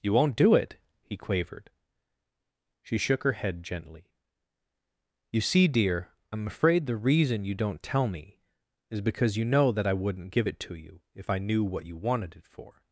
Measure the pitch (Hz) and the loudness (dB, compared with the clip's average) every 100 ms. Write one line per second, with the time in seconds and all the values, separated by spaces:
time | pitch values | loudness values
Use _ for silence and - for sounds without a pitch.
0 | 101 110 147 113 196 165 - - _ _ | 2 2 2 4 6 6 2 -12 _ _
1 | _ 101 - 95 85 - - _ _ _ | _ -10 -2 -2 -2 -10 -18 _ _ _
2 | _ _ _ _ _ _ _ _ - 113 | _ _ _ _ _ _ _ _ -4 -2
3 | - 135 139 117 101 87 87 87 82 80 | 0 0 0 -2 -6 -6 -8 -10 -10 -20
4 | _ _ _ _ _ _ _ _ _ _ | _ _ _ _ _ _ _ _ _ _
5 | _ _ _ 113 - 180 180 123 98 87 | _ _ _ -2 2 4 4 4 2 0
6 | 90 _ _ 107 104 - 160 175 135 113 | -4 _ _ -8 -8 2 4 4 0 0
7 | 120 156 143 110 98 98 107 78 - 135 | 2 4 4 0 -2 -2 -2 -4 -2 0
8 | 123 85 98 _ _ _ _ _ _ 110 | 0 -4 -10 _ _ _ _ _ _ -2
9 | 104 - 117 101 113 139 139 107 98 95 | -2 2 0 2 0 2 2 2 0 0
10 | 98 92 90 120 104 80 - 82 80 80 | -2 -4 -2 0 0 -6 -12 -12 -14 -20
11 | _ - 95 98 101 110 104 90 85 82 | _ -12 -4 -4 0 0 0 -4 -8 -8
12 | 107 123 90 82 _ - 113 _ _ | -4 -4 -4 -12 _ -18 -18 _ _